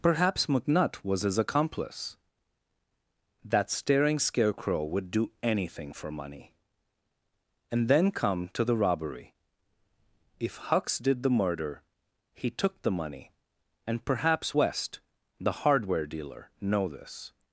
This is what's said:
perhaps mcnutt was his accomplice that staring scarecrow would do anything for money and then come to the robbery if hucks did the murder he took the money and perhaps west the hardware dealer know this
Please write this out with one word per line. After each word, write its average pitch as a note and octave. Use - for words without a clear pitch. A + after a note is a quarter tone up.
perhaps E3+
mcnutt D3
was G2
his G2
accomplice -
that G#2+
staring D3
scarecrow G2+
would F2+
do A2
anything F#2
for -
money C#2+
and A#2
then E3
come F#2
to A#2+
the A#2
robbery E2+
if A#2
hucks -
did B2+
the C3+
murder F2
he -
took -
the A2
money D2+
and A2+
perhaps C3
west -
the F#2+
hardware F#2+
dealer D2
know G2+
this -